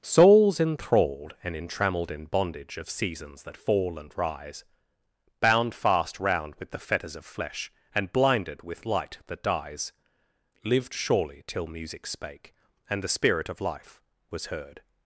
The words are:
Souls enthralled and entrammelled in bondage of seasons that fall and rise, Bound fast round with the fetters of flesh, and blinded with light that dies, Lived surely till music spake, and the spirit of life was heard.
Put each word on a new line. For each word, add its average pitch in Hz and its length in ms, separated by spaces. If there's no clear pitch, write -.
Souls 202 560
enthralled 92 840
and 87 120
entrammelled 85 540
in 78 160
bondage 80 520
of 80 120
seasons 76 540
that - 140
fall 92 420
and 76 180
rise, 73 460
Bound 113 340
fast 90 460
round 85 360
with - 160
the - 80
fetters 85 360
of 78 100
flesh, - 460
and 98 200
blinded 117 500
with 85 220
light 95 420
that - 160
dies, 76 480
Lived 123 300
surely 76 540
till 85 200
music 82 380
spake, - 480
and 101 140
the 95 40
spirit 87 420
of 85 120
life 85 400
was - 180
heard. 73 340